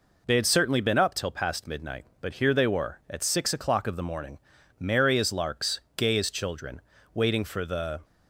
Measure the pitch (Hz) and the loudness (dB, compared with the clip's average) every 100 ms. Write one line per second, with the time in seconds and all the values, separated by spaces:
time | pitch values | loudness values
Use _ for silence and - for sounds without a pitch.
0 | _ _ - 120 110 175 127 135 107 117 | _ _ 2 2 4 2 4 2 2 4
1 | 185 - 92 - 90 82 - 76 76 65 | 2 0 -6 -2 -4 -4 -6 -8 -6 -10
2 | - _ 92 - 131 139 123 95 69 - | -14 _ -10 0 2 4 2 2 -2 -8
3 | - - - 175 - 151 - 110 107 87 | -12 -6 -2 -2 -2 -4 0 0 0 -4
4 | 87 80 76 76 _ _ _ _ 90 117 | -4 -6 -8 -14 _ _ _ _ 0 2
5 | 135 127 110 95 80 73 - - _ - | 4 4 2 0 -4 -2 -4 -6 _ -2
6 | 113 110 95 - 95 82 67 64 _ - | 2 2 0 -4 -6 -6 -10 -12 _ -20
7 | _ 110 113 113 104 98 85 87 82 78 | _ 0 2 2 -2 -4 -2 -2 -4 -6
8 | - _ | -12 _